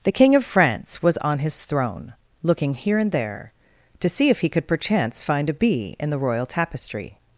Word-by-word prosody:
The 195 - +1
king 260 +6 +5
of 280 -1 +5
France 175 - +1
was 170 -1 +3
on 150 -1 -2
his 155 +2 +1
throne, 120 - -5 0.3
looking 160 -4 -1
here 205 - -2
and 215 -1 -1
there 110 - -5 0.5
to 180 - +1
see 280 - +7
if 250 - +2
he 165 - -1
could 165 0 -3
perchance 165 - 0
find 145 -1 -2
a 160 - -1
bee 150 - -2
in 150 - -5
the 145 -2 -3
royal 125 -2 -3
tapestry. 135 - -3
155 Hz, 205 wpm, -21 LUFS, 130-185 Hz, 0.5 s, see